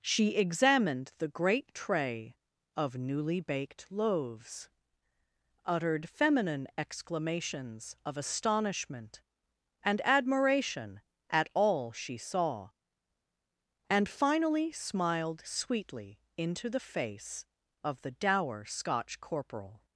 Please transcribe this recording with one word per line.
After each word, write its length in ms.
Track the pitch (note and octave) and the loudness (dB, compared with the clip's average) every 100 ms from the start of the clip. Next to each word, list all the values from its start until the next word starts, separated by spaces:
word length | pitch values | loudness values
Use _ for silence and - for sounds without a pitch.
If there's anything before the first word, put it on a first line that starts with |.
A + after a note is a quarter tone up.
She 340 | - - G#3 | 0 4 4
examined 760 | - F#3 E3 C4 C4+ G3 B2+ C3 _ | 4 0 4 6 6 4 0 -6 _
the 80 | D#3 | -6
great 460 | - F3 B3 - | 0 2 2 -2
tray 640 | - - F3 C3+ A2+ A2 - _ _ _ | -12 -2 0 0 -4 -10 -20 _ _ _
of 220 | - D3 B2+ | -4 -2 -2
newly 420 | C3 C#3+ D3+ F3+ | -4 -2 0 -2
baked 520 | D#3+ C#3 C#3+ - - | 0 -4 -4 -12 -10
loaves, 800 | G3 A3 F3+ B2+ A2+ A#2 - - _ _ _ _ _ _ _ _ _ | -2 0 0 -2 -8 -14 -16 -16 _ _ _ _ _ _ _ _ _
uttered 440 | - E3+ E3 D#3 D#3+ | -4 0 0 -2 -4
feminine 600 | - D4+ C#4 F#3 C#3+ C3+ - | 2 4 4 2 -2 -4 -6
exclamations 1200 | D3+ - - E3 D#3+ E3+ - D3 B2+ A2 - - | -6 -8 -6 -2 -2 -2 -4 -8 -8 -12 -14 -10
of 120 | - C#3+ | -8 -6
astonishment 1040 | C#3+ - A3+ G#3+ G#3+ F3 - B2+ A2 - _ _ _ _ _ _ | -6 -2 2 2 0 -2 -6 -10 -12 -18 _ _ _ _ _ _
and 180 | G3+ G#3 | 0 2
admiration 960 | - C#4 B3+ C4+ C4+ C#4 - C#3 G#2+ G2 _ _ _ | 6 4 6 4 4 4 0 -6 -8 -12 _ _ _
at 180 | D#3+ D#3 | 0 2
all 380 | F#3 G#3 D#3+ A#2 | 4 4 4 -2
she 240 | - - A#2+ | -8 -8 -8
saw, 540 | - F#3 E3 A2+ F#2 _ _ _ _ _ _ _ _ _ _ _ _ | -4 0 0 0 -10 _ _ _ _ _ _ _ _ _ _ _ _
and 200 | G3+ G#3 | 2 2
finally 600 | - C#4+ D#4 D#4+ D#4 D#4+ | 2 2 4 2 2 0
smiled 680 | - - G3 F3 E3 D#3+ D#3+ | -4 -4 0 2 0 -2 -6
sweetly 760 | - - - A#3 - B2 G2+ G2+ _ - | -8 -8 -2 -4 -4 -12 -12 -18 _ -4
into 320 | E3 F3 A#3+ | -2 -2 -4
the 100 | B3+ | -4
face 680 | - E3 A#2+ G2+ - - - _ _ _ | -4 -4 -4 -6 -12 -12 -14 _ _ _
of 200 | D3+ C3 | -6 -6
the 80 | C#3 | -8
dour 540 | B2+ G3+ G3 D3+ G#2+ | -2 0 2 0 -6
Scotch 540 | G#2 - - B2 - - | -8 -8 -2 -2 -2 -12
corporal. 640 | - D#3 C3 A2+ G2 G#2+ _ | -6 -6 -6 -10 -10 -18 _